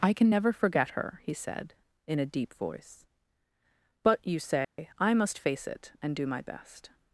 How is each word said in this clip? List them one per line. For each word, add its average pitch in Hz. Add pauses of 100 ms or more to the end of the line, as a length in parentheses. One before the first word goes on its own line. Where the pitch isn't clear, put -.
"I 196
can 226
never 214
forget 165
her," -
he 151
said, - (340)
in 151
a 139
deep 131
voice; - (960)
"but, -
you 170
say, 147 (100)
I 208
must 214
face -
it - (100)
and 147
do 143
my 131
best." - (240)